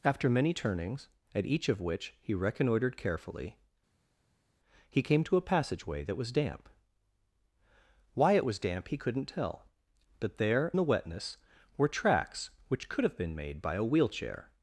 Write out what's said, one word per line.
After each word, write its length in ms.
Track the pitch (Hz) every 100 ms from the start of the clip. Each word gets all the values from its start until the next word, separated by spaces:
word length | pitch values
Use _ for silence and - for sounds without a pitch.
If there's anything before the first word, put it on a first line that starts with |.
After 260 | 143 135 135
many 240 | 120 151
turnings, 560 | 175 117 87 87 139 - _ _
at 100 | 107
each 240 | - 151 -
of 100 | 101
which 360 | 87 85 - _
he 140 | -
reconnoitered 640 | 98 95 - 131 113 127 -
carefully, 600 | 98 82 - 76 82 - _ _ _ _ _ _ _ _ _ _ _ _ _
he 140 | 139
came 220 | - 151
to 120 | 160 185
a 40 |
passageway 640 | - 180 139 90 - 73
that 100 | 73
was 160 | 98 117
damp. 380 | 127 135 - - _ _ _ _ _ _ _ _ _ _ _ _ _ _
Why 180 | 120 160
it 120 | 202
was 140 | 131 101
damp 300 | 95 90 -
he 80 | 139
couldn't 300 | 131 120 131
tell, 400 | - 101 - - _ _ _ _ _
but 180 | 104 -
there 380 | 107 120 165 185
the 60 |
wetness 540 | 160 110 82 82 - - _ _ _ -
were 120 | 147
tracks 600 | - 220 98 - - - _ -
which 200 | 131 -
could 160 | -
have 120 | 247 -
been 180 | 85
made 260 | 78 73 73
by 140 | 80
a 100 | 90
wheelchair. 680 | 113 156 131 - - - - _